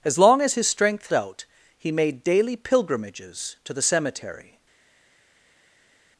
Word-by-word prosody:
As 150 - -1
long 245 +9 +8
as 275 -2 +1
his 230 -3 +1
strength 210 0 0
out, 95 -2 -3 0.3
he 165 - -7
made 155 -5 -2
daily 210 - +1
pilgrimages 105 - -3
to - - -10
the - - -8
cemetery. - - -2
185 Hz, 125 wpm, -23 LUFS, -, 0.3 s, long